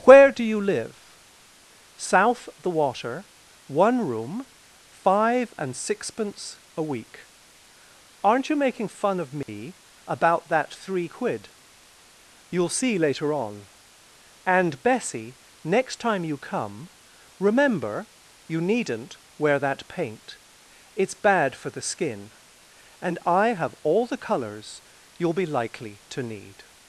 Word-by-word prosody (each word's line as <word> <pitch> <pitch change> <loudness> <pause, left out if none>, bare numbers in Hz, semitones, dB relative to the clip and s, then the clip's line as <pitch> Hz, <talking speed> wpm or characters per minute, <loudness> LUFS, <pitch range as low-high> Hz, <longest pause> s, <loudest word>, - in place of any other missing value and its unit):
Where 275 +1 +14
do 245 - -4
you 220 -2 0
live?" 200 -1 -3 0.8
"South 245 0 +3
the 185 - -2
water, 145 -7 -2 0.4
one 210 - +4
room, 190 - -5 0.4
five 225 +5 +2
and 135 -5 -6
sixpence 210 +2 -6 0.2
a 165 - -4
week. 135 -8 -8 1.0
Aren't 245 +8 +4
you 310 - +2
making 255 -7 0
fun 195 +1 -2
of 150 -4 -7
me 120 - -10 0.3
about 165 +1 +2
that 160 -3 +1
three 185 -3 -5
quid?" 240 +8 -5 1.0
"You'll 175 -1 0
see 250 -7 +1
later 150 -1 +1
on. 105 -7 -6 0.8
And, 180 -5 +3
Bessie, 130 - 0 0.3
next 240 +9 +1
time 215 -7 0
you 150 -3 -4
come, 110 - -8 0.5
remember, 205 - +2 0.4
you 165 0 -3
needn't 180 - -2 0.2
wear 145 -2 +3
that 135 -1 -2
paint. 110 -1 -8 0.6
It's 190 +2 -2
bad 180 -10 +5
for - - -8
the - - -11
skin, 100 +1 -4 0.7
and 175 0 -3
I 190 +6 +5
have 240 - -3
all 215 +11 +3
the 270 +2 -5
colours 110 - -5 0.4
you'll 170 -1 0
be 190 0 0
likely 115 - -5
to 140 - -7
need." 100 -4 -13
175 Hz, 125 wpm, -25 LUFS, 135-215 Hz, 1.0 s, Where